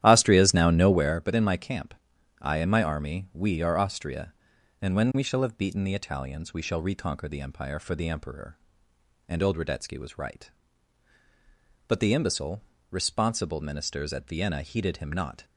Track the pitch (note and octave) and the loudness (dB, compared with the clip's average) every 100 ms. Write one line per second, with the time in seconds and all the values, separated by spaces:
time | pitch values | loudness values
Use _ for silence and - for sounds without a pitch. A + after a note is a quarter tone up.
0 | A2 A2+ - F#2+ G2 F2 E2+ E2 F#2+ F2+ | 8 8 8 8 8 6 6 8 6 6
1 | D2 E2 G2 A#2 G#2 F2+ - A#2+ - - | 2 0 0 0 0 -2 -4 -10 -10 -18
2 | _ _ _ _ C#2+ D#2 E2+ A2 D#2+ D2+ | _ _ _ _ -2 0 2 2 2 -2
3 | D2 F2 F#2 D#2+ G#2 D#2+ E2+ E2+ G2+ - | -4 -6 -10 -4 -2 0 0 0 0 -4
4 | D2+ B1+ E2 _ _ _ _ _ G2 F#2+ | -8 -8 -10 _ _ _ _ _ -2 2
5 | A#2+ C3 B2 C3 C3 - G2 G2+ F#2+ G2 | 2 0 0 -2 -2 -2 -4 -2 -2 -4
6 | - C2+ C2 C#2+ F2 E2 - E2 F2+ G2 | -6 -6 -6 -10 -8 -8 -4 -4 -4 -4
7 | E2+ C#2 D2+ C#2+ C2+ - C2+ D2+ - E2 | -6 -6 -8 -8 -10 -10 -8 -8 -6 -6
8 | E2 D#2 - C2 - - _ _ _ _ | -4 -6 -8 -12 -14 -18 _ _ _ _
9 | _ _ - E2 G2 E2 D#2 B1+ - C#2+ | _ _ -8 -2 0 0 -4 -6 -8 -12
10 | C#2 - C#2 - - _ _ _ _ _ | -12 -10 -10 -12 -20 _ _ _ _ _
11 | _ _ _ _ _ _ _ _ _ A2+ | _ _ _ _ _ _ _ _ _ 0
12 | G#2+ C3+ A#2 - C#2+ G#2 - _ _ F#2 | 2 2 0 -2 -6 -8 -12 _ _ -4
13 | - - A2+ A2+ E2+ D#2+ D2 D2 - - | -4 0 0 0 -4 -4 -6 -6 -6 -6
14 | C#2+ C#2 - E2 G2 D2 D2 A2+ F#2+ D#2+ | -6 -8 -6 -4 -2 -4 -4 -4 -4 -4
15 | D2 E2+ D2 - - | -6 -6 -6 -10 -20